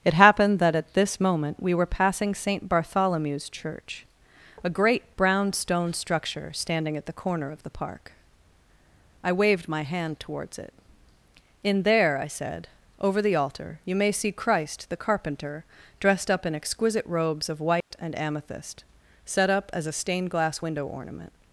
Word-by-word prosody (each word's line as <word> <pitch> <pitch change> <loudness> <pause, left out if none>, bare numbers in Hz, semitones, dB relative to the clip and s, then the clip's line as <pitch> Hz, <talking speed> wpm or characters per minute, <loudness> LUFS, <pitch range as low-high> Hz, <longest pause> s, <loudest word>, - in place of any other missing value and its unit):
It 175 - +4
happened 205 +1 +9
that 170 -2 +4
at 160 0 -2
this 195 +1 +2
moment 165 -6 +1
we 180 -1 0
were 175 0 +3
passing 195 +3 +1
Saint 200 +1 -3
Bartholomew's 165 -5 0
Church, 155 0 -10 0.6
a 180 - 0
great 215 +7 +3
brown 190 +1 +3
stone 175 -2 0
structure 165 -1 -3
standing 160 -2 -2
at 145 - -9
the 165 - -9
corner 165 -6 -4
of 155 - -15
the - - -12
park. - - -11 1.1
I 180 - +1
waved 200 -1 +3
my 155 -1 -3
hand 160 -1 -5
towards - - -9
it. - - -14 0.9
"In 200 -1 +2
there," 210 -9 +5
I - - -4
said, 85 - -8 0.3
"over 195 +2 +2
the 210 -3 +2
altar, 145 +2 -3
you 185 - -3
may 205 +1 +3
see 205 +1 -1
Christ, 180 -6 -1
the 170 - -5
carpenter, 155 -6 -3 0.3
dressed 195 0 +3
up 185 -1 0
in 160 - -2
exquisite 225 +8 -1
robes 160 -3 -1
of 160 -2 -7
white 170 +2 0
and 165 -2 -7
amethyst, 150 -1 -7 0.4
set 190 0 +2
up 195 +1 0
as 170 -3 -4
a 155 - -5
stained 180 +2 -2
glass 160 -2 -1
window 155 -4 -4
ornament. - - -12
175 Hz, 165 wpm, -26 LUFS, 155-195 Hz, 1.1 s, happened